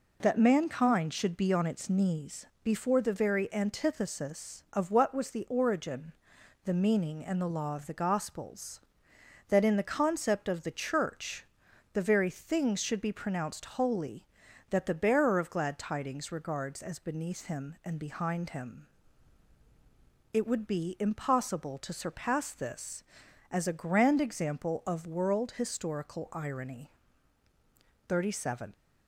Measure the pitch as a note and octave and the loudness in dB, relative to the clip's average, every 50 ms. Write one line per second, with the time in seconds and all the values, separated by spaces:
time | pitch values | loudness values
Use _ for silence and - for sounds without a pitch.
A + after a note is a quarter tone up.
0 | _ _ _ _ - G3 - - A3 A#3+ C4 D4 E4 D#4+ - - B3 B3 A#3+ F#3 | _ _ _ _ 2 2 6 8 8 8 8 6 4 0 0 2 2 4 4 2
1 | D#3+ D#3 - - - F#3+ E3+ - G3 F#3 F#3 F3 F3+ E3 - - - - F#3 F#3+ | 2 -2 -2 -2 -2 -2 0 0 2 2 4 2 2 0 -2 -6 -4 0 2 2
2 | G3 F#3 E3 D#3 C#3+ D3 - - - - _ _ _ A3 A3 - - B3 C4 C4 | 2 2 0 -2 -6 -10 -14 -14 -16 -18 _ _ _ -2 -2 0 2 2 2 4
3 | G#3+ A#3 G3+ - A3 G#3 G3+ G3 F#3+ - - G#3 G3+ G#3 - - - D#4 D4 - | 4 0 0 2 2 2 2 0 0 -2 -2 -2 -2 -2 -2 0 0 0 0 0
4 | G#3 - - - D3+ C#3 D#3+ - - - - - _ _ - G3+ F#3 F3 G#3 A#3 | -6 -6 -4 -6 -8 -8 -8 -12 -14 -14 -14 -16 _ _ -2 -2 -2 4 4 4
5 | C4 - - C4+ C4 - - A3+ - - B3 B3 B3+ B3 G#3 E3 - D#3+ C#3+ C#3+ | 4 4 2 -4 -4 -4 -6 -8 -6 -2 0 2 2 2 0 0 -4 -6 -8 -8
6 | D3+ D#3+ - _ _ _ - - - - _ _ _ F#3+ F3+ F3 F#3+ G#3 A3+ G#3 | -8 -14 -18 _ _ _ -20 -20 -20 -20 _ _ _ -2 0 2 4 4 4 2
7 | F3 D3+ D#3 D#3 D3+ - F#3+ F3+ F3+ E3+ E3 D#3+ D3+ D3 D3 D3 D3 - D#3 - | 0 -2 -6 -8 -6 -4 -2 -2 0 0 -2 -2 -2 -2 -4 -6 -6 -10 -6 -2
8 | F3 F3 G3+ G#3 - - _ E3 C3 - - - - - - - _ _ _ _ | 0 2 2 0 0 -6 _ -10 -10 -10 -12 -14 -14 -14 -14 -16 _ _ _ _
9 | _ _ - - - - - - _ - G3+ G3+ G3+ A3 G#3 G3+ G3 - - - | _ _ -20 -20 -20 -20 -20 -20 _ 4 6 6 6 6 4 4 0 -2 0 2
10 | D4 D#4 E4 - - A3+ G#3 G3+ - - F3+ E3 - E3 - - - - - D#4 | 2 2 2 0 2 0 0 2 0 -4 -4 -2 -4 -8 -6 -6 -4 0 2 2
11 | A#3 - - _ - - - - - _ _ _ _ - - - _ _ _ G#3 | 2 0 -2 _ -10 -10 -10 -10 -14 _ _ _ _ -20 -20 -20 _ _ _ 0
12 | F3+ G#3 G#3+ G3+ F#3 F#3 - - - - D#4 E4 C#4+ A#3+ G#3 F#3 - - A3+ G3+ | 4 6 6 6 4 2 -2 -6 -4 0 0 2 4 2 2 0 0 -2 -2 -2
13 | - G#3+ G3+ - - G#3+ F#3+ F3+ D#3+ D#3 - - - - - - B3+ B3+ A#3+ F#3 | -2 -4 -4 -2 -4 -2 -2 0 -2 -4 -6 -8 -14 -10 -2 0 2 2 2 0
14 | D#3 C3 G#2+ C3 _ _ _ _ - - - - - _ - F#3 - - E3+ D#3+ | -2 -4 -8 -12 _ _ _ _ -20 -20 -20 -20 -6 _ 0 0 2 0 -2 2
15 | - G#3 B3 C#4+ D4+ B3+ G3 F3+ E3 - - F3+ D3+ C#3+ D3 - - - D#3 D3 | 4 4 6 6 6 6 4 2 0 0 -2 0 0 0 -2 -6 -6 -4 -4 -4
16 | C#3 C#3 C3 C#3+ D3 - E3+ D#3+ - F3 D#3 C#3+ C3+ C#3 C#3+ - - E3+ E3 - | -4 -6 -8 -8 -8 -8 -8 -8 -4 -4 -4 -4 -4 -6 -8 -10 -10 -10 -10 -6
17 | _ E3 D#3 D#3+ D#3+ E3+ F#3 - - - E3 C#3 C3+ C#3+ D#3+ - - F3 E3 D3+ | _ -6 -6 -4 -4 -6 -6 -8 -6 -6 -6 -6 -6 -10 -12 -10 -8 -8 -6 -6
18 | D#3 D3 - - F3 E3 E3+ E3+ E3+ E3 - D3 B2+ B2 A2+ D3 D3 _ _ _ | -6 -8 -6 -4 -2 -2 -2 -2 -4 -6 -6 -8 -8 -8 -12 -16 -20 _ _ _
19 | _ - _ _ - - - _ - _ - _ - - - - _ - _ _ | _ -20 _ _ -20 -20 -20 _ -20 _ -20 _ -20 -20 -20 -20 _ -20 _ _
20 | - - _ _ _ _ - A3 G#3+ A3 B3 A3+ G#3+ - G#3 F3 D#3+ F3 - _ | -20 -20 _ _ _ _ 0 0 2 2 0 -2 0 -2 -2 0 0 -2 -4 _
21 | G#3 G#3 G#3+ - - - C4 B3 A#3 - F#3+ D#3 - D3 C3+ C#3 - - E3 - | -2 -2 -2 0 2 4 4 4 4 0 -6 -4 -4 -8 -8 -8 -8 -10 -10 -6
22 | - E3+ - - - A#3+ B3 D4 - - - - C3+ A#2 - - - - - - | -6 -6 -6 -4 -2 0 0 0 0 -4 -8 -6 -8 -8 -6 -10 -12 -12 -12 -14
23 | _ _ - - - - - - - _ - F#3 E3 F3 E3 D#3+ - E3 F3 G3+ | _ _ -20 -20 -20 -20 -20 -20 -12 _ -2 0 0 0 -4 -4 -2 2 6 6
24 | A#3 C4+ D4+ C#4+ D4 A3+ - - F3 D3 D3 D3 - E3+ E3 - - F#3 F3 D#3+ | 8 8 6 4 2 0 0 -2 -2 -2 -2 -2 -2 -2 -2 -2 -2 -2 -4 -4
25 | E3 F3 D#3+ F3 F#3 F#3+ G3+ G#3+ B3 A#3+ - - A#3+ - - - - D#3+ D3+ D3 | -4 -6 -2 0 2 2 2 2 0 -4 -4 -4 -4 -4 -4 -6 -4 -4 -4 -4
26 | D3 - - E3+ - - - E3 D3+ C#3+ C3+ C3 C3 B2+ C3 A#2 D3+ - _ _ | -6 -8 -8 -10 -10 -8 -8 -6 -6 -6 -6 -6 -8 -10 -12 -14 -16 -20 _ _
27 | _ _ _ _ _ _ _ _ _ _ _ _ _ _ _ _ _ _ _ _ | _ _ _ _ _ _ _ _ _ _ _ _ _ _ _ _ _ _ _ _
28 | _ - F#3 F3 F3 G#3 G3+ - - C3+ A#2+ B2+ A2+ G2+ - _ _ _ _ _ | _ 0 0 2 2 0 -4 -2 -4 -4 -4 -4 -8 -12 -14 _ _ _ _ _
29 | _ | _